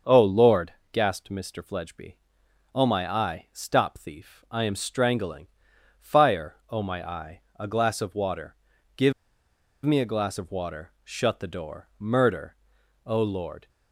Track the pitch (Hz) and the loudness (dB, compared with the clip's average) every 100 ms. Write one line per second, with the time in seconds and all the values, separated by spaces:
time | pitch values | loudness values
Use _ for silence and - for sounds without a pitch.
0 | - 127 101 98 120 98 85 _ _ - | 8 8 8 6 6 6 0 _ _ 0
1 | 101 92 - 98 92 - - 95 82 - | 0 -2 -10 -10 -8 -14 -8 -8 -8 -14
2 | - _ _ _ _ _ _ 123 131 98 | -20 _ _ _ _ _ _ 0 2 2
3 | 87 107 98 80 _ - - 135 98 - | -2 -2 -2 -6 _ -18 0 0 0 -8
4 | - 76 - - _ 113 110 101 - - | -16 -16 -20 -20 _ -4 -2 -4 -6 0
5 | 123 120 92 71 87 _ _ _ _ _ | 0 0 -4 -10 -18 _ _ _ _ _
6 | - 151 143 92 76 _ _ 113 98 90 | 0 4 4 2 -6 _ _ -6 -6 -6
7 | 85 85 78 85 _ _ 107 113 113 - | -8 -10 -12 -18 _ _ -4 0 0 0
8 | 104 104 98 82 76 _ _ _ _ - | -6 -4 -4 -4 -10 _ _ _ _ 0
9 | 135 135 _ _ _ _ _ _ 143 147 | 0 0 _ _ _ _ _ _ 0 0
10 | 113 107 101 - 87 95 87 78 80 _ | 0 -2 -2 -4 -8 -6 -6 -10 -16 _
11 | - - - - 92 90 78 - - _ | -16 -2 -2 -2 -8 -8 -10 -14 -18 _
12 | 104 127 123 87 - _ _ _ _ _ | 0 4 4 2 -12 _ _ _ _ _
13 | - 113 107 95 82 - _ _ _ | -4 -2 0 -2 -8 -12 _ _ _